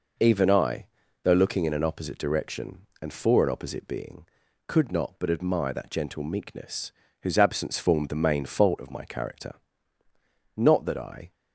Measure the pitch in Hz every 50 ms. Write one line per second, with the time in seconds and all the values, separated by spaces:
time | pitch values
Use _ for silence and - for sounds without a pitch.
0 | _ _ _ _ 113 117 110 92 95 92 101 95 76 62 57 55 - _ _ _
1 | _ _ _ _ _ 90 90 90 95 92 - 98 82 78 76 76 78 80 - -
2 | 80 73 58 - - 73 78 76 - - - - 60 52 - 87 95 _ _ _
3 | - 76 - - - 113 123 107 80 69 62 - - 69 - - - - 62 53
4 | 50 50 - - 82 _ _ _ _ _ _ _ _ - - 160 143 113 90 85
5 | 71 - _ _ 90 82 85 80 90 90 92 87 71 67 65 - - - - 82
6 | 76 71 - 76 73 78 90 104 - - _ - - - - - - - _ _
7 | _ _ _ _ _ 92 85 104 101 101 - - - - - - - 90 82 76
8 | 76 69 73 78 82 80 76 73 69 - - - 104 95 85 - 67 - 64 57
9 | - - - 62 58 50 - _ - - - _ _ _ _ _ _ _ _ _
10 | _ _ _ _ _ _ _ _ _ _ _ 107 113 143 160 - 76 87 76 65
11 | 55 50 50 - - - _ _ _ _